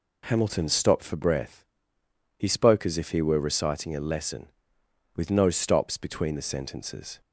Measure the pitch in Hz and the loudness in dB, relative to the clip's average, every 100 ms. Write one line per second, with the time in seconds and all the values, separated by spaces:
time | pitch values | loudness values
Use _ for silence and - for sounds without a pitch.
0 | _ _ - 113 107 - 78 - - 87 | _ _ -2 0 2 0 0 2 4 2
1 | - 82 82 76 58 - _ _ _ _ | 0 -2 0 0 -2 -16 _ _ _ _
2 | _ _ _ _ 101 - 120 107 92 82 | _ _ _ _ -4 4 4 4 0 -4
3 | 80 85 78 78 73 - 78 76 82 73 | -2 0 2 2 0 -2 -2 -4 -6 -6
4 | 76 80 - 58 - _ _ _ _ _ | -4 -4 -6 -10 -14 _ _ _ _ _
5 | _ - 82 101 95 - - 82 - - | _ -6 0 4 4 2 2 2 2 -6
6 | - - 78 73 - 69 67 65 - 50 | -8 -4 -4 -4 -6 -6 -6 -10 -12 -12
7 | - - _ | -14 -18 _